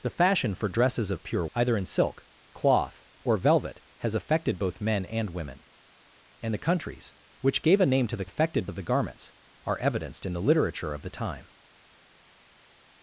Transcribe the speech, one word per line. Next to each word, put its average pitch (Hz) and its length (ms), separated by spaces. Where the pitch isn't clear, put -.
The - 80
fashion 170 460
for - 120
dresses 113 440
of 87 100
pure 92 320
either 120 220
in 98 80
silk, - 440
cloth, 110 500
or 117 120
velvet 104 460
has 107 180
affected 147 420
both 92 220
men 104 240
and 110 280
women; 78 320
and 113 120
the - 140
countries 160 460
which 135 200
gave 190 200
a 143 100
name 131 160
to - 80
the 95 100
affected 131 460
of 87 60
the 98 60
garments 110 520
are 104 160
evidenced 110 440
in 92 80
the 87 80
literature 101 540
of 73 80
the 90 80
time. 78 420